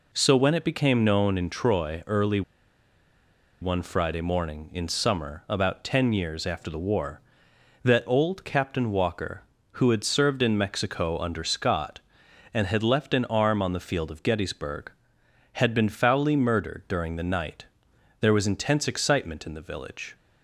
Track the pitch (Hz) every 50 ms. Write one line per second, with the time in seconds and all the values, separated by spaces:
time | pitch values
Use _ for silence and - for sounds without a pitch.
0 | _ _ _ - - - 135 127 131 143 160 165 - 170 160 - 151 139 127 120
1 | 110 107 101 101 101 101 95 92 90 85 - - - 123 104 87 80 76 80 85
2 | - - 104 104 104 104 104 101 92 _ _ _ _ _ _ _ _ _ _ _
3 | _ _ _ _ _ _ _ _ _ _ _ _ 85 90 90 90 87 - - 95
4 | 85 80 80 85 85 87 90 90 85 80 76 76 78 - - 90 85 80 - -
5 | - 120 104 82 73 71 73 87 - - 110 95 98 92 - - - - - 135
6 | 131 120 110 98 87 80 78 80 - 92 85 - - 90 78 78 90 98 107 92
7 | 73 71 71 - _ _ _ _ _ _ _ _ _ _ _ _ - 123 120 120
8 | - - 127 135 156 170 190 - - - - 143 135 - - 135 120 113 101 95
9 | 92 87 - - 80 - 92 - - _ _ _ _ _ - - 135 123 113 107
10 | - - - - 143 143 139 131 127 113 107 101 101 95 - - - 98 - -
11 | 90 82 85 73 82 87 82 82 80 - - - - 127 107 78 73 - - -
12 | _ _ _ _ _ _ - - - - - 117 101 87 110 107 107 113 127 147
13 | - - - 131 120 - 113 110 107 107 107 101 95 90 90 87 - - 98 87
14 | 80 78 80 76 _ 117 113 107 98 87 - _ 76 73 73 73 - - - _
15 | _ _ _ _ _ _ _ _ _ _ _ - 127 117 113 117 110 104 - -
16 | - 120 131 139 143 151 151 143 127 117 117 107 85 78 - 87 - _ 98 87
17 | 85 82 82 82 87 87 95 87 80 71 - - - _ _ _ _ _ _ _
18 | _ _ _ _ - 107 107 104 98 104 98 - - - 147 147 - 135 - -
19 | - - 147 135 - 82 78 76 - 80 78 78 78 - 80 73 65 - - -
20 | - - - _ _ _ _ _